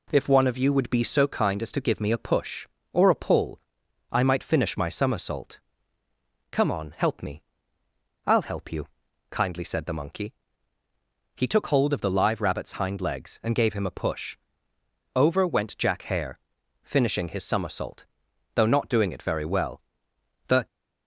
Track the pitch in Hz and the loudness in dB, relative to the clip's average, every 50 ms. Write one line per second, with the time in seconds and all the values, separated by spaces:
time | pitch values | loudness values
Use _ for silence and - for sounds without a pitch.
0 | _ - - 143 - - 135 131 131 131 117 127 127 139 143 135 123 - - 120 | _ 2 0 2 4 6 4 6 6 4 0 2 0 2 2 2 0 0 0 0
1 | 120 - - 139 139 143 - - 117 101 98 101 113 - - 143 - 123 107 - | 0 2 2 2 2 2 2 0 0 0 0 -2 -4 -4 -4 -2 0 0 0 0
2 | 107 104 113 - _ - - 95 - - - - - _ _ _ _ _ - 180 | 0 0 0 -2 _ 0 0 0 0 -4 -12 -12 -12 _ _ _ _ _ 0 4
3 | 185 196 160 - - - 185 123 85 65 50 _ _ _ _ _ _ _ _ _ | 4 4 4 2 2 2 2 2 2 -2 -6 _ _ _ _ _ _ _ _ _
4 | _ _ - 123 131 135 131 135 - - 165 143 110 - - - 90 85 - - | _ _ 0 2 2 2 2 0 0 0 2 2 2 0 0 -2 -2 -2 0 0
5 | 135 131 120 92 - - 78 67 - _ - - _ _ _ _ _ _ _ _ | 0 0 0 -4 -4 -6 -6 -6 -8 _ -20 -20 _ _ _ _ _ _ _ _
6 | _ _ _ _ _ _ _ _ _ _ - 208 220 156 95 80 78 76 - - | _ _ _ _ _ _ _ _ _ _ 0 0 0 0 0 -4 -6 -8 -4 -2
7 | - 160 - - - 78 71 76 _ _ _ _ _ _ _ _ _ _ _ _ | -2 -2 -2 -4 -10 -10 -10 -12 _ _ _ _ _ _ _ _ _ _ _ _
8 | _ _ _ _ _ - 220 214 - - 95 76 _ - - 78 76 _ _ _ | _ _ _ _ _ 2 2 2 2 -2 -8 -8 _ -6 -6 -6 -6 _ _ _
9 | _ _ _ _ _ _ - - 104 92 85 87 85 - - 82 78 82 82 78 | _ _ _ _ _ _ -4 -2 -2 -2 -2 -6 -6 -4 -4 -4 -4 -4 -6 -6
10 | 71 71 - - 104 107 _ _ _ _ _ _ _ _ _ _ _ _ _ _ | -6 -10 -8 -8 -8 -8 _ _ _ _ _ _ _ _ _ _ _ _ _ _
11 | _ _ _ _ _ _ _ - 131 - - 214 - - 151 135 139 147 143 113 | _ _ _ _ _ _ _ -4 -4 0 0 0 2 2 2 2 2 2 0 -2
12 | - 98 92 95 98 107 110 104 107 98 85 87 - - - - 101 95 98 92 | -2 0 2 2 2 2 0 0 0 0 0 -2 -6 -8 -6 -4 -4 -4 -2 -2
13 | 95 82 71 67 - - - - - 113 117 123 117 110 - 101 101 90 _ - | -4 -4 -4 -4 -8 -10 -10 -6 -4 -2 0 2 2 0 0 -2 -4 -4 _ -2
14 | - 98 - - - - - _ _ _ _ _ _ _ _ _ _ _ _ _ | -4 -4 -4 -4 -10 -12 -12 _ _ _ _ _ _ _ _ _ _ _ _ _
15 | _ _ _ 131 139 165 160 190 185 175 139 110 104 107 - - - 104 90 - | _ _ _ 2 2 2 4 2 0 2 0 -2 -2 -2 -6 -2 -2 -2 -2 -2
16 | - - 98 87 76 65 65 _ _ _ _ _ _ _ _ _ _ - - 143 | -4 -4 -4 -4 -4 -6 -10 _ _ _ _ _ _ _ _ _ _ -2 0 2
17 | 123 110 - 107 87 85 - 98 - - 117 101 90 82 - - 76 - - - | 2 2 0 -2 -4 -4 -4 -4 -2 0 0 -2 -2 -4 -4 -6 -6 -8 -8 -16
18 | - _ _ _ _ _ _ _ _ _ _ - 110 110 131 143 - - 123 113 | -20 _ _ _ _ _ _ _ _ _ _ 2 4 4 4 2 0 2 2 2
19 | 104 92 78 - - 92 82 78 76 80 92 95 80 65 62 - _ _ _ _ | 2 2 -2 -4 -4 -2 -2 -2 -2 0 0 0 0 -2 -6 -12 _ _ _ _
20 | _ _ _ _ _ _ _ _ _ - 127 127 117 _ _ _ _ _ _ _ | _ _ _ _ _ _ _ _ _ 0 0 0 0 _ _ _ _ _ _ _
21 | _ | _